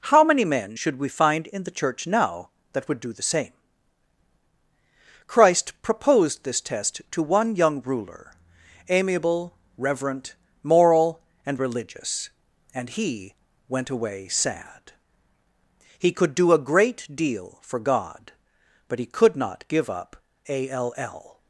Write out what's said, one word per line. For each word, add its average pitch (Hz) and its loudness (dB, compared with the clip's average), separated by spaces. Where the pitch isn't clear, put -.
How 302 8
many 302 4
men 113 -2
should 135 -4
we 135 -4
find 156 0
in 196 -10
the 175 -10
church 131 -4
now 123 -2
that 135 -6
would 143 -4
do 117 -10
the - -10
same? 151 -4
Christ - 4
proposed 220 2
this 127 -4
test - -6
to 160 -4
one 208 0
young 156 2
ruler, 117 -8
amiable, 175 0
reverent, 135 -4
moral, 165 4
and 139 -6
religious, - -6
and 123 -10
he 117 -8
"went 127 -4
away 104 -6
sad." - -6
He 175 2
could 175 0
do 180 4
a 160 6
great 180 2
deal 120 -4
for - -8
God, 110 -4
but 123 -6
he 123 -6
could 220 2
not 107 -8
give 156 -2
up 90 -10
ALL. 131 -8